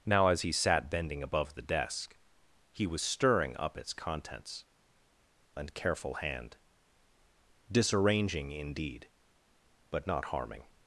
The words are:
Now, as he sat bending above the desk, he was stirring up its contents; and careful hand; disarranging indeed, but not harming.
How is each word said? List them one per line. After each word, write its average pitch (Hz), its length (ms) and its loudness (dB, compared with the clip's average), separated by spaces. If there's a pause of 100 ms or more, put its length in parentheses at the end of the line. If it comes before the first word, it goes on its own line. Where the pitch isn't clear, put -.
Now, 98 220 6
as 90 140 4
he 85 100 -2
sat 80 380 2
bending 78 320 -4
above 73 320 -2
the - 80 -12
desk, - 540 -4 (560)
he 107 160 -2
was 82 140 -4
stirring 92 560 2
up - 200 -4
its - 160 -10
contents; - 720 -8 (880)
and 71 180 -8
careful 80 420 -2
hand; 62 420 -6 (1120)
disarranging 101 800 4
indeed, 73 560 -6 (840)
but 80 160 -2
not 80 180 0
harming. 57 380 -6 (240)